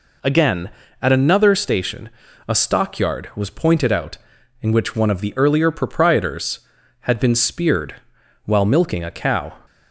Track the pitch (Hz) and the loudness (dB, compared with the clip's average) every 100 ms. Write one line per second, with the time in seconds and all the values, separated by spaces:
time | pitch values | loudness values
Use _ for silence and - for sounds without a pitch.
0 | _ _ 139 139 143 90 85 - - _ | _ _ 0 2 2 0 -6 -14 -20 _
1 | 131 131 139 196 208 196 - 104 - 85 | 2 4 4 4 4 2 0 -2 -2 -10
2 | 104 _ - - - 110 - 95 95 - | -16 _ -20 -18 -4 -2 0 -2 -2 -2
3 | 90 73 - - 101 - 165 165 127 95 | -2 -2 -8 -8 -8 -2 0 2 2 0
4 | 76 - _ _ _ _ 110 113 101 113 | -4 -16 _ _ _ _ 0 0 0 -2
5 | 110 92 104 131 143 151 165 - 127 - | 0 0 -2 0 2 2 0 -2 -6 0
6 | 170 131 90 73 - - _ _ _ _ | 2 2 -2 -6 -10 -10 _ _ _ _
7 | - 117 123 117 - - 170 92 76 - | -4 0 2 2 -2 -2 0 0 -4 -14
8 | _ _ _ _ - 104 101 143 175 90 | _ _ _ _ 0 2 4 2 0 -2
9 | 82 - 135 104 76 - _ _ _ | -6 -6 -2 -2 -4 -16 _ _ _